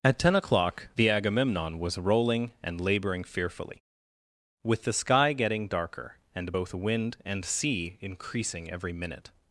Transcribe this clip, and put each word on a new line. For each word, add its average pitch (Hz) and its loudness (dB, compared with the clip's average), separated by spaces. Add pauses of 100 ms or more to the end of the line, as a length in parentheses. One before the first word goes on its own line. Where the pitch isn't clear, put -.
At 131 6
ten 180 4
o'clock 92 2
the 110 6
Agamemnon 104 0
was 87 -2
rolling 117 2 (100)
and 87 -6
laboring 95 0
fearfully, - -6 (800)
with 113 0
the - 0
sky 139 4
getting 107 0
darker, - -6 (160)
and 87 -4
both 92 -2
wind 110 -2
and 98 -4
sea 92 -2
increasing 95 -6
every 87 -6
minute. 85 -8 (180)